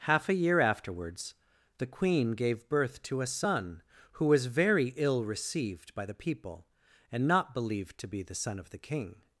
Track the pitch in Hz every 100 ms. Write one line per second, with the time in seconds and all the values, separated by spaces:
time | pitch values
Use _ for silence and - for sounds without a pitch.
0 | - 151 - 190 170 175 117 107 - 87
1 | 85 90 - - _ _ _ _ 127 -
2 | 190 170 117 113 120 117 _ 147 127 -
3 | - 131 127 - 208 160 90 85 _ -
4 | - - 151 147 127 120 190 196 123 127
5 | 143 127 107 104 - 170 110 90 - -
6 | 101 104 170 139 95 85 - _ _ _
7 | _ 120 139 180 - 123 113 104 92 -
8 | 98 101 92 92 113 98 87 95 - 151
9 | 95 92 _ _